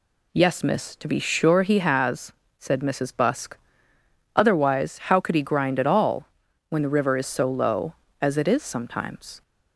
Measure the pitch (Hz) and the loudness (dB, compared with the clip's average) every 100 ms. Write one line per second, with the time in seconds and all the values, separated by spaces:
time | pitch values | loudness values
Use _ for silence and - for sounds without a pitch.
0 | _ _ _ - 175 - - - - - | _ _ _ 2 2 2 -2 -2 -6 -12
1 | 151 139 - - 160 180 185 208 170 135 | -4 -4 -2 2 4 4 4 2 2 2
2 | 127 156 - _ _ _ - 131 139 - | 0 -4 -12 _ _ _ -4 -2 -2 -4
3 | 127 - 120 120 - - _ _ _ _ | -6 0 0 0 -12 -18 _ _ _ _
4 | _ _ _ - 220 175 139 135 156 - | _ _ _ 2 4 4 2 2 -2 -8
5 | - 185 - 165 139 147 135 135 135 202 | 0 0 2 -2 0 0 0 0 2 2
6 | 147 - - _ _ _ _ 156 143 147 | 2 -2 -10 _ _ _ _ -4 0 0
7 | 139 131 131 - 131 131 113 101 127 - | 0 -2 -2 -2 -2 0 0 0 -4 -10
8 | _ _ 147 147 151 277 - 123 120 107 | _ _ -2 0 0 0 -2 -8 -8 -8
9 | 107 - - - _ _ _ | -8 -12 -18 -20 _ _ _